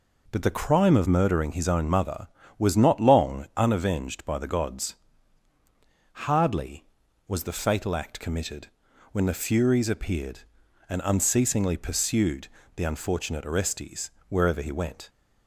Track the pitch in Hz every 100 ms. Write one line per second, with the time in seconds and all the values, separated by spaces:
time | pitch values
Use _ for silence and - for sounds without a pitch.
0 | _ _ - 107 - - - 156 196 127
1 | 90 90 98 85 76 80 85 85 78 92
2 | 73 - - _ - - 104 95 135 -
3 | 113 131 69 67 71 - 117 101 95 78
4 | 65 - - 71 67 87 71 64 - -
5 | _ _ _ _ _ _ _ _ _ _
6 | _ - - 151 165 90 64 71 _ _
7 | _ _ - 92 - - 107 104 104 85
8 | - - - 82 80 73 - _ _ _
9 | - 104 95 87 - 110 123 123 113 101
10 | - 85 67 - - _ _ _ _ 92
11 | 87 98 - 120 123 110 95 85 - 82
12 | - 113 98 69 - - _ - 82 78
13 | - 87 - 78 76 85 95 - - -
14 | - _ _ 95 87 73 73 73 82 -
15 | - _ _ _